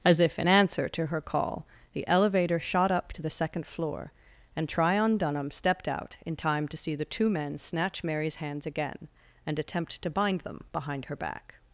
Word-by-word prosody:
As 175 -2 +8
if 170 -2 +4
in 170 - +1
answer 195 -1 +6
to 165 -1 -2
her 155 0 -2
call, - - -2 0.3
the - - -5
elevator 180 -2 +4
shot 185 +3 +3
up 180 - 0
to 165 - -11
the 155 - -2
second 160 0 -2
floor, 160 -3 -6 0.4
and 160 -1 -2
Tryon 200 +8 +4
Dunham 145 -6 -1
stepped 185 +5 +1
out - - -5
in 160 -1 -5
time 150 -1 0
to 160 - -8
see 160 0 -2
the 150 +1 -3
two 220 +7 +1
men 150 -7 -2
snatch 170 +5 -2
Mary's 155 -1 -1
hands 145 -1 -7
again 155 +2 -5 0.4
and 155 0 -2
attempt 165 +2 -4
to 175 - -2
bind 195 0 +1
them - - -11
behind 140 -3 -5
her - - -7
back. - - -8
165 Hz, 200 wpm, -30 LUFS, 150-180 Hz, 0.4 s, As